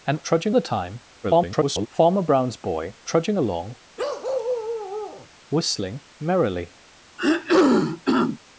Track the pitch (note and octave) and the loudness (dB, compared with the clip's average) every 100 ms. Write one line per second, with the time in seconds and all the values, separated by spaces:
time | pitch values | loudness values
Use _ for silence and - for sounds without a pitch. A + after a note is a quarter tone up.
0 | - D3 - E3 G#3+ A#3 - G#2+ F2+ A2+ | -2 -4 0 0 4 2 2 -4 -4 -10
1 | - - G#2 E3+ F2 G#2 C#3+ - A2 - | -16 -6 2 2 2 0 0 -2 -4 4
2 | E3 G3 D#3+ C3+ B2+ - G#2 D#2+ E2 - | 4 4 2 2 2 -4 -4 -4 -6 -10
3 | - E3 E3 G3+ A#2 E2+ F#2+ B2+ - - | -2 0 0 0 0 -2 -6 -14 -20 -8
4 | C#5+ A4+ A#4+ C5 A4+ A#4+ A4 A4+ G4 G#4 | -6 -6 -4 -4 -2 -4 -4 -8 -8 -10
5 | G4 - - - - D3+ - - F#2 B2+ | -10 -14 -20 -20 -4 -2 -2 -4 -6 -8
6 | - - D3+ F#3 A#2+ F2+ E2+ - - - | -16 -8 -2 2 2 0 -6 -14 -20 -20
7 | - - - E4+ - F4+ C#4+ A3 D#3+ E3 | -20 -4 -2 -2 2 4 6 4 0 -4
8 | - - B2+ - - | -2 0 0 -4 -14